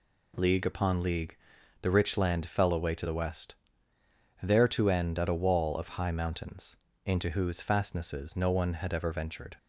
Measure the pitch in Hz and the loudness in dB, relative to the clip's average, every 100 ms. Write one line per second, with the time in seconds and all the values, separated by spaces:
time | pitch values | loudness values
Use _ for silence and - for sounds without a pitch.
0 | _ _ _ - 92 92 92 - 98 90 | _ _ _ 0 2 4 0 0 0 2
1 | 90 85 80 - _ - - _ 92 98 | 0 -2 -4 -12 _ -20 -20 _ 2 4
2 | 101 - 92 87 80 - 92 82 85 82 | 4 2 2 2 -2 2 4 4 0 -2
3 | 85 80 80 - - - _ _ _ _ | -4 -2 -4 -6 -12 -14 _ _ _ _
4 | _ _ _ _ 92 107 120 - 104 90 | _ _ _ _ 2 4 4 4 2 2
5 | 87 82 87 85 92 90 78 - - - | 0 0 0 0 2 2 0 -4 -6 -4
6 | 90 82 82 80 - 92 - - _ _ | -4 -2 -4 -4 -10 -12 -14 -16 _ _
7 | - 90 90 80 90 85 - 104 101 87 | -2 0 0 -2 -2 -2 0 0 0 -6
8 | - 71 73 92 92 92 90 82 87 82 | -6 -8 -6 -2 0 2 0 -2 -4 -2
9 | 85 80 80 - - - | -2 -4 -6 -8 -14 -16